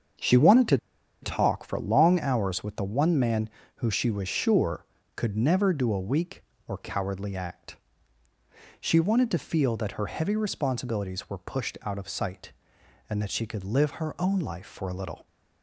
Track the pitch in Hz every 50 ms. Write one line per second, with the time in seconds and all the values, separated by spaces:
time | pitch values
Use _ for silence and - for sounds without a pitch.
0 | _ _ _ - - - 127 123 139 175 226 254 240 - 139 120 _ _ _ _
1 | _ _ _ _ - - - - 104 117 98 - - - - 90 87 92 107 131
2 | 156 175 185 175 - 139 131 117 101 95 92 - - 107 - - 101 98 107 127
3 | 151 175 170 143 123 117 113 110 110 110 - - - _ _ _ - 113 101 -
4 | - 120 104 101 95 92 - - - 226 220 165 101 82 82 - - _ _ _
5 | _ _ _ - - 110 98 107 117 147 175 185 208 190 175 135 127 117 104 95
6 | 92 98 131 160 175 - - - _ _ _ _ _ - 104 - - - - 101
7 | 95 98 98 95 98 101 98 92 92 87 - _ _ - - _ _ _ _ _
8 | _ _ _ _ _ _ _ _ _ _ _ - - - - _ - - - 165
9 | 165 190 220 247 254 - - 156 - - - 160 139 123 113 107 110 101 - -
10 | 104 104 - - 160 185 214 220 214 208 - - 147 135 127 120 - 120 117 104
11 | 101 92 92 92 - _ 101 92 _ - - 131 - - - - - 104 101 101
12 | 95 - - - 113 92 90 - - - - _ _ _ _ _ _ - _ _
13 | _ _ 107 104 107 - - - 117 107 - 104 92 95 110 135 151 143 - -
14 | 160 156 - - 180 190 196 196 151 95 85 87 - - - - 101 92 90 92
15 | 98 87 - - - _ _ _ _ _ _ _